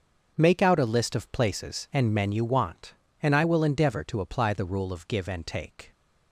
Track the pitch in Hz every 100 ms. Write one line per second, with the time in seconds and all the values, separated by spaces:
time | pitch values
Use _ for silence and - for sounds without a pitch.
0 | _ _ _ - 160 185 190 165 117 120
1 | 113 117 - - 113 - - - - 143
2 | 117 107 101 107 117 131 95 - - _
3 | _ _ 156 143 165 165 156 135 151 151
4 | - 113 90 - 110 104 90 98 95 87
5 | - 107 90 90 - 90 - - - _
6 | _ _ _